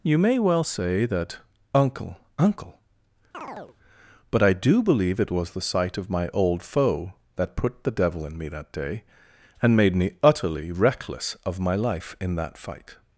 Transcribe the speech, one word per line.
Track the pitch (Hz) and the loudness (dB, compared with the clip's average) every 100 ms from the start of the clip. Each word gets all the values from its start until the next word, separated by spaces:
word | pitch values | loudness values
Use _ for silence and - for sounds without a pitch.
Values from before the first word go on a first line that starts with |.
You | 165 151 | 2 4
may | 202 254 | 4 2
well | 202 170 | 2 2
say | 156 - 90 92 | 0 -4 -2 0
that, | 117 92 85 - _ _ _ | 0 -2 -4 -10 _ _ _
uncle | 139 139 131 90 87 _ - | 0 0 -2 -12 -14 _ 0
uncle! | 190 - 98 - _ _ _ _ _ - 302 226 - _ _ _ - _ _ | 0 0 -12 -20 _ _ _ _ _ -16 -14 -14 -16 _ _ _ -20 _ _
But | 113 | 2
I | 101 | 4
do | 92 123 214 | 4 4 4
believe | 214 131 90 95 | 4 2 2 0
it | 98 | 0
was | 90 85 | -2 -4
the | 92 | -8
sight | - 92 90 104 | -4 -2 -2 -4
of | 95 | -4
my | 87 87 | -4 -2
old | - 92 87 | 0 2 0
foe | - 143 131 78 92 - _ - | -2 0 0 0 -6 -16 _ -6
that | 90 | -4
put | - 120 - | -2 -4 -4
the | - | -6
devil | 110 90 82 | 0 0 -2
in | 76 80 | -10 -8
me | 78 | -10
that | 76 73 | -10 -10
day | 78 71 107 _ _ _ _ _ _ | -8 -6 -8 _ _ _ _ _ _
and | 117 113 | 4 6
made | 101 | 6
me | 90 90 - | 4 0 4
utterly | 151 156 87 76 82 | 4 4 -4 -6 -8
reckless | 87 117 - - 65 - - | 0 0 0 -12 -10 -10 -8
of | - 90 | -8 -2
my | 92 95 | -2 0
life | 120 95 - - | -2 -4 -8 -8
in | 92 85 | -4 -4
that | 78 - | -6 -10
fight." | - - - - _ | -14 -14 -16 -20 _